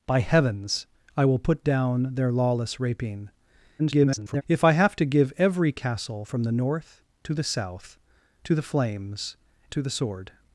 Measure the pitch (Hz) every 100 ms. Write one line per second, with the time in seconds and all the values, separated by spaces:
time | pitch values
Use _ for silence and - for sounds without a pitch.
0 | - 127 - 165 131 101 101 - - _
1 | _ - 135 127 - 156 151 131 127 123
2 | 131 127 127 123 123 120 113 - 123 117
3 | 113 101 104 _ _ _ _ - 156 147
4 | 143 131 104 139 - 165 165 156 196 -
5 | 151 143 135 - 190 180 160 - 127 117
6 | - 104 107 123 113 117 127 156 - _
7 | _ _ - 156 147 - 95 90 - -
8 | _ _ _ _ - 156 - 147 120 104
9 | 98 101 - - _ _ _ 151 135 -
10 | 120 95 95 _ _